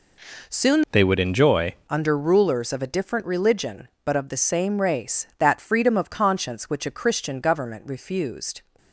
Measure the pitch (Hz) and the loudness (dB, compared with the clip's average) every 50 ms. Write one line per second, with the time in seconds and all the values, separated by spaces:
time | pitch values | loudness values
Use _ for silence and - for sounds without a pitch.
0 | _ _ _ _ - - - - - _ - - - 254 285 311 302 _ - - | _ _ _ _ -20 -20 -20 -20 -14 _ -6 0 2 4 4 4 2 _ 4 4
1 | - 92 95 92 92 92 90 113 143 151 110 82 82 90 - _ _ - 147 151 | 6 6 4 2 2 0 2 4 4 4 4 2 0 -2 -6 _ _ -6 -6 -2
2 | 156 156 151 143 143 160 180 202 208 175 135 120 117 - 139 131 135 127 - 180 | 0 0 -2 0 0 2 4 4 4 2 0 -2 -2 -6 -6 -6 -6 -4 -4 -6
3 | 196 - - 233 - 170 180 175 190 220 233 190 - 123 98 98 127 - _ _ | -4 -2 -6 -6 -4 -4 -4 2 2 2 2 2 -2 -8 -8 -12 -18 -20 _ _
4 | _ 147 143 143 135 139 135 131 - - 175 170 185 202 208 202 190 185 156 123 | _ -2 -2 -2 -2 -4 -6 -4 -2 -2 0 0 0 0 0 0 0 0 0 -2
5 | 107 - - - - _ _ _ 156 147 139 - - - 220 226 233 247 226 202 | -4 -6 -8 -8 -8 _ _ _ 4 4 4 2 -2 -2 -2 2 2 2 2 2
6 | 160 - - - 214 196 190 185 - - 117 110 - - 151 139 - 143 - - | -2 -4 -2 0 0 0 2 0 -4 -8 -8 -12 -6 -8 -6 -6 -6 -10 -10 -2
7 | - 240 226 - - - 135 131 - 160 165 160 131 117 113 104 107 127 135 127 | -2 -2 -2 -2 -6 -6 -8 -2 0 0 0 0 -2 -8 -10 -12 -10 -10 -12 -12
8 | - - 185 190 165 120 95 69 - - - - _ _ _ _ _ _ | -8 -6 -4 -4 -4 -4 -6 -10 -12 -12 -14 -14 _ _ _ _ _ _